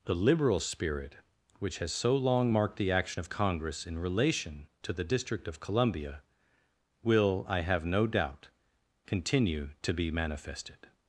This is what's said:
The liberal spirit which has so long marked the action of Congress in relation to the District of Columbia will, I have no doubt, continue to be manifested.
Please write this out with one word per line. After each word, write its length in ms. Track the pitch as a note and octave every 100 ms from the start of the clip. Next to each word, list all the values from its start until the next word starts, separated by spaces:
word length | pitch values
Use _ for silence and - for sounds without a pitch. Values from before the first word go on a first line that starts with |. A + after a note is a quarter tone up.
The 100 | -
liberal 440 | F2 G#2+ D#3+ C#3 F2+
spirit 580 | - - E2 C#2+ C#2+ - _ _ _ _
which 180 | G2 -
has 160 | F2
so 220 | - A#2+
long 400 | C3+ B2+ B2+ B2
marked 240 | A2 G#2 -
the 160 | G2
action 280 | F#2 F2+ -
of 120 | F2
Congress 580 | - G2+ E2+ D#2+ D#2 E2
in 100 | E2
relation 680 | F2+ F#2 D3+ D3+ E2 D2 D2 _
to 80 | -
the 140 | F2+
District 420 | E2+ B2+ - A2 -
of 140 | D#2+
Columbia 600 | - G#2+ B2 D#2+ D2 D2+ _ _ _ _ _ _ _ _
will, 440 | A2+ A2 G2+ F#2+ -
I 140 | F#2
have 240 | E2+ F2+
no 200 | E2 F#2+
doubt, 440 | A2+ A2 D2 C#2 - _ _ _ _ _ -
continue 600 | G2+ - C#3 G#2 D2+ C#2+ -
to 100 | -
be 180 | E2+ E2
manifested. 800 | D#2+ D#2+ D2+ - D2+ - - - _